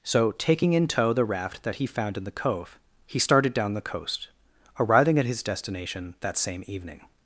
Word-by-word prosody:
So, 115 -3 +3
taking 160 - +2
in 170 0 +4
tow 115 -6 +2
the 125 0 +2
raft 95 -3 -5
that - - -4
he 140 - -2
found 110 -5 -4
in 100 - -6
the 100 - -9
cove, - - -4 0.3
he - - -5
started 135 -2 +5
down 105 -3 -1
the 105 - -5
coast, - - -6 0.5
arriving 150 +1 +6
at 140 - +2
his 120 -1 -3
destination 90 -3 -6
that - - -4
same 90 +1 -1
evening. 90 -6 -11
110 Hz, 200 wpm, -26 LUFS, 95-135 Hz, 0.5 s, arriving